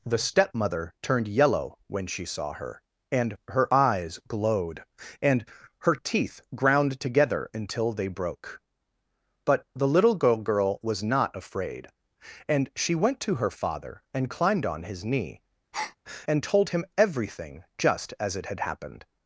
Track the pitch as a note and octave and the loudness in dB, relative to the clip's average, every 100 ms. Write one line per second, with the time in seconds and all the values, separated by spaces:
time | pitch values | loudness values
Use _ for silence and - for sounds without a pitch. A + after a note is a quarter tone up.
0 | A#2+ A#2 - - G3 A2+ G#2 E2+ F2 _ | 0 -2 2 2 2 0 -2 -2 -6 _
1 | - B2+ G#2+ G#2 C#3+ F2 C2 - _ G2 | -2 -2 0 2 4 4 -2 -12 _ -6
2 | F#2 - E2+ - D2 D2 B1 - _ _ | -6 -8 -8 -6 -6 -6 -10 -10 _ _
3 | _ C3 A#2 G2+ - A2 B2 C3 C3+ G2 | _ -2 -2 -6 -2 0 4 4 4 2
4 | E2+ - _ A2 G#2+ G#2+ E2+ D#2 - _ | -4 -10 _ -2 0 0 -2 -8 -18 _
5 | - - D3 B2+ - - - _ - D3 | -20 -2 2 2 -2 -20 -20 _ 0 0
6 | - A3 G#2 - _ A2+ C3+ C#3+ C#3+ C3 | -2 -2 -2 -6 _ 0 4 4 2 0
7 | C3+ B2 C#3 F2 - A2 G#2 - A2+ G#2+ | 2 4 4 2 -4 -8 -6 -2 -2 -2
8 | G2 F#2 F2 D2 - - _ _ _ _ | -4 -2 -4 -4 -14 -18 _ _ _ _
9 | _ _ _ _ - C3+ _ B2+ C#3 D#3+ | _ _ _ _ 0 0 _ -2 4 6
10 | A3 G3 B2+ A2+ G#2+ G2+ G2 G2 A2 G#2 | 6 6 4 4 2 2 2 0 -2 -2
11 | G#2 C3+ A#2+ F#2+ - G2 E2+ B1+ B1+ _ | 0 0 0 -4 -8 -6 -6 -8 -14 _
12 | _ _ - - - C#3+ C3 - - E3 | _ _ -20 -14 0 0 0 -4 -2 2
13 | G#3+ C#4 - D3 G#2 - F2+ D2+ C#2 - | 0 0 -4 0 -2 -2 -4 -4 -10 -16
14 | _ C3+ C3 - F3 G#3 G#2 D#2 F#2 F2+ | _ -4 -4 0 0 2 -2 -4 -8 -8
15 | G#2 C3 D2+ - _ _ _ - - _ | -2 -2 -2 -10 _ _ _ -10 -10 _
16 | - - - D3+ - G3+ G3+ E3+ E3 - | -18 -12 -2 -2 2 2 2 -2 -2 2
17 | G#3 C3+ G#2+ - D#2 C#2 - - D3+ E2+ | 2 2 -4 -8 -14 -14 -18 0 0 0
18 | - - G#2 F#2 - G2+ F#2 D#2 D2 A1 | -6 -6 -6 -4 -8 -6 -6 -6 -12 -14
19 | - _ | -20 _